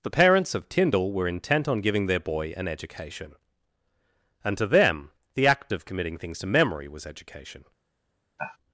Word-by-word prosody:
The - - -6
parents 185 +2 +5
of - - -7
Tyndall 100 - +1
were 90 -2 -2
intent 145 - -1
on 130 -7 -1
giving 105 -1 0
their 95 -1 +1
boy 80 0 -6
an 95 0 -6
education. 80 -3 -11 1.1
And - - -3
to - - -1
them, 75 -1 +3 0.2
the 135 - +2
act 140 -5 +3
of 90 -6 -5
committing 85 -3 -7
things 85 -1 -11
to - - -9
memory 70 -2 +1
was 75 +1 -15
education. - - -17
95 Hz, 165 wpm, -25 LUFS, 80-135 Hz, 1.1 s, parents